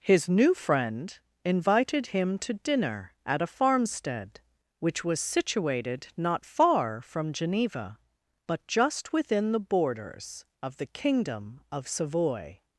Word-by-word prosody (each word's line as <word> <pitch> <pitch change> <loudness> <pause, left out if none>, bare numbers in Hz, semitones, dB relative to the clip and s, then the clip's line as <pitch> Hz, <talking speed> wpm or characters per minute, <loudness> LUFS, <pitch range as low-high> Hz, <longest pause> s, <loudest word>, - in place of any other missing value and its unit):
His 190 -7 +6
new 240 - +6
friend 130 - -1 0.3
invited 215 - +3
him 190 -3 -1
to 240 +4 -4
dinner 205 - -2
at 150 - 0
a - - +2
farmstead 170 - 0 0.4
which 165 0 -1
was 165 -3 0
situated 135 - -1
not 170 0 -1
far 290 - +3
from 155 +1 -5
Geneva, 165 - -2 0.5
but 165 -1 -4
just 245 +6 +1
within 220 -9 +1
the 225 - +2
borders 160 - -3 0.2
of 135 0 -8
the 145 - -5
kingdom 135 - -2
of 140 -2 -7
Savoy. 155 - -2
170 Hz, 125 wpm, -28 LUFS, -, 0.5 s, His